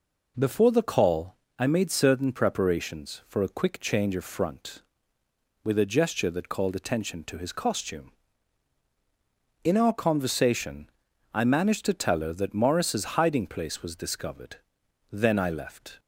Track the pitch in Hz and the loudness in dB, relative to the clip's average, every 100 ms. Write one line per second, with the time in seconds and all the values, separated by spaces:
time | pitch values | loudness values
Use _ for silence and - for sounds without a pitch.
0 | _ _ _ - 131 - 233 233 - - | _ _ _ -2 -2 4 4 4 2 4
1 | 95 80 87 _ _ - 131 170 185 - | 4 4 -4 _ _ -2 0 2 0 4
2 | 135 131 135 127 107 - 92 85 - 80 | 4 4 0 2 0 2 2 2 -2 -10
3 | 73 - _ 107 95 - 185 - - 110 | -12 -16 _ -2 -2 -2 -4 -4 -2 0
4 | 101 92 - - 87 67 - - _ _ | 0 -2 -6 -4 -4 -4 -18 -18 _ _
5 | _ _ _ _ _ _ 110 107 101 120 | _ _ _ _ _ _ -2 0 2 2
6 | 165 - 92 85 - - 95 92 - 117 | 2 0 -2 -4 -6 -2 -2 -2 -2 -4
7 | 101 85 78 80 90 - 247 202 - 78 | -4 -10 -12 -10 -8 -4 -4 -4 -8 -12
8 | 65 _ _ _ _ _ _ _ _ _ | -16 _ _ _ _ _ _ _ _ _
9 | _ _ _ _ _ _ 160 208 233 226 | _ _ _ _ _ _ 0 4 2 2
10 | 170 156 127 - 127 117 - 71 73 _ | 0 0 0 2 2 2 -6 -12 -16 _
11 | _ _ _ 107 120 143 202 208 - 185 | _ _ _ 0 2 4 2 0 -2 -2
12 | - 85 80 87 98 104 123 165 165 110 | 0 0 -2 -4 -4 2 2 2 0 -4
13 | 95 - 165 147 90 - 80 - 87 85 | -2 0 2 0 -4 -6 -8 -8 -10 -10
14 | - - - 67 - - _ _ _ _ | -10 -8 -8 -10 -16 -20 _ _ _ _
15 | _ 104 113 104 90 80 65 - - - | _ 0 2 2 0 -4 -8 -16 -20 -20